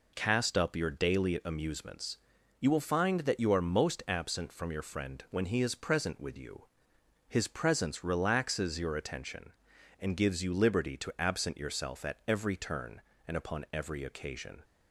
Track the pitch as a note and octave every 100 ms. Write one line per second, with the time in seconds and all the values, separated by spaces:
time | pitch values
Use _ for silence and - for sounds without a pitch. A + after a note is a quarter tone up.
0 | _ - - A2 - F#2+ E2+ E2 E2 C#2+
1 | F2 F#2+ F#2+ E2 F2 D#2 D#2 D2 - -
2 | - - _ _ _ _ C3 D#3 - D3+
3 | F#3 F#3 C#3+ B2 A2 G2 F2 F#2+ E3 -
4 | - F2+ D#2+ - E2 - E2+ D#2 - -
5 | C2+ C2+ - F#2+ F2+ B2 B2 - - D#3
6 | E3 - C#3+ B2+ A#2+ - - _ _ _
7 | _ _ _ B2 - - D#3+ D#3 E2+ -
8 | E2+ F2+ F#2+ A#2+ B2+ - F2+ D#2 E2+ D2+
9 | - C#2 C#2 - - _ _ - - -
10 | F#2+ F2+ G#2 F2 F2+ F2+ A2+ F#2+ C#2+ C#2
11 | - - F2+ F#2+ - - C#2+ - C#2 C2
12 | D2+ - - G#2+ G#2 F#2+ - D2+ A#1+ G1+
13 | _ _ - E2 - D#2+ - D2+ D2+ D2
14 | C2+ - D2 B1+ G1+ G1+ - _ _